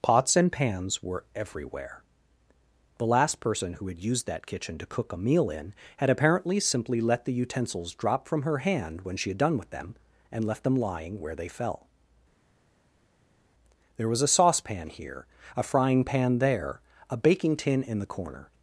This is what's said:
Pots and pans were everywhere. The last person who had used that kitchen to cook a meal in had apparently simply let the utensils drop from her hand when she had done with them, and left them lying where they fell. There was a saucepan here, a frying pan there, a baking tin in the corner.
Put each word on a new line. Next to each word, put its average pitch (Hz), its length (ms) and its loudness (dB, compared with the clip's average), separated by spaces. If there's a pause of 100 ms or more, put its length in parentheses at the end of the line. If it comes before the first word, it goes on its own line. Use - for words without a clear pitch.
Pots 120 340 6
and 175 160 6
pans 95 520 -2
were 90 220 -6 (100)
everywhere. 69 640 -10 (960)
The 120 80 -2
last 123 340 4
person 101 340 -2
who 95 140 -8
had 87 160 -8
used 117 220 -2
that 80 220 -8
kitchen 85 320 -8
to - 80 -10
cook - 260 -6
a 87 40 -6
meal 117 340 2
in 78 240 -10 (220)
had 135 120 2
apparently 165 500 2
simply 123 400 0
let 117 260 0
the 135 80 -2
utensils 120 600 -4
drop 120 340 -2
from 156 140 -2
her 147 180 -2
hand 107 420 -4
when 92 140 -6
she - 140 -4
had 95 80 -4
done 147 220 2
with - 100 -10
them, 71 260 -10 (360)
and 113 140 -2
left 107 180 -4
them 131 120 2
lying 95 440 -4
where 78 160 -6
they 82 120 -8
fell. - 400 -8 (2000)
There 113 120 -2
was 117 140 2
a 139 60 4
saucepan 110 600 4
here, 67 360 -14 (280)
a 127 80 0
frying 131 400 4
pan 127 360 2
there, 117 420 0 (300)
a 127 60 -4
baking 156 420 4
tin 135 240 2
in 110 160 -2
the 98 80 -4
corner. 71 440 -10 (120)